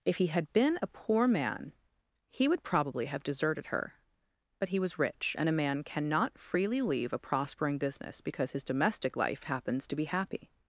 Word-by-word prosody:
If - - +2
he 185 - +4
had 165 -2 -1
been 290 +11 +5
a - - -1
poor 225 +2 +2
man 240 - +1 0.6
he 265 - +3
would 345 +4 +2
probably 140 -9 +1
have 140 0 -5
deserted 145 +1 -1
her, - - -3 0.6
but 195 - -2
he 195 +1 +1
was 185 -2 -2
rich, 145 - 0
and 155 +2 +2
a - - +3
man 145 -2 +1
cannot 150 +1 0
freely 200 +9 0
leave 175 - 0
a - - -2
prospering 145 +1 -1
business 140 0 -5
because 130 -2 -3
his 140 0 -4
domestic 130 +1 +1
life - - 0
happens 130 0 -3
to 140 - -3
be 155 - 0
happy. 185 +5 -3
155 Hz, 190 wpm, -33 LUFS, 140-190 Hz, 0.6 s, been